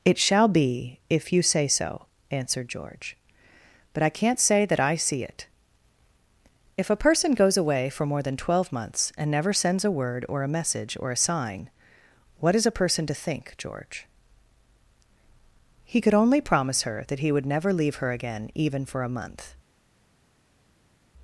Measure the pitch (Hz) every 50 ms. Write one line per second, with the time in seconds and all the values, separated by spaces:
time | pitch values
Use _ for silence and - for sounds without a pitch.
0 | _ 180 175 - - - 196 202 226 226 175 170 143 127 123 123 120 123 127 _
1 | _ _ 170 151 - - 180 180 165 - - 160 143 135 - - - 80 - -
2 | - _ _ _ _ _ 143 135 127 - - 127 123 120 - 95 73 - - -
3 | - - - _ _ _ _ _ _ - - - - - _ _ _ _ _ 151
4 | 156 156 - - 214 226 254 - - - 208 202 208 185 165 147 135 143 165 156
5 | - - - 131 95 - _ - - _ _ _ _ _ _ _ _ _ _ _
6 | _ _ _ _ _ _ _ _ _ _ _ _ _ _ _ - 185 - 208 208
7 | - 294 320 - - 330 262 220 196 196 185 196 165 151 143 127 127 139 - -
8 | 156 143 143 143 139 139 135 131 - - 170 180 180 - 139 120 110 - - -
9 | - - - - 151 151 147 147 156 202 196 - - 175 185 190 - 208 185 139
10 | 127 123 123 123 120 - - 139 139 139 151 165 127 - - 117 107 107 - -
11 | - 131 123 - - - 170 160 127 107 98 95 - - _ _ _ _ - _
12 | _ _ _ _ _ _ _ _ 151 165 185 226 220 233 226 - 185 175 - -
13 | 156 147 143 - - 180 151 - - - - - - - - - - _ - -
14 | - _ _ _ _ _ - _ _ _ _ _ _ _ _ _ _ _ _ _
15 | _ _ _ _ _ _ _ _ _ _ _ _ _ _ _ _ _ - - 240
16 | - 214 208 208 220 240 269 294 285 - 185 143 131 135 131 - - 127 107 110
17 | 123 - 143 131 147 156 143 143 131 139 143 156 160 202 190 170 151 147 139 -
18 | 135 127 123 120 127 120 113 104 110 - - - 156 151 139 139 135 - - 131
19 | 127 120 127 117 85 85 - - - - - - _ _ _ _ _ _ _ _
20 | _ _ _ _ _ _ _ _ _ _ _ _ _ _ _ _ _ _ _ _
21 | _ _ _ -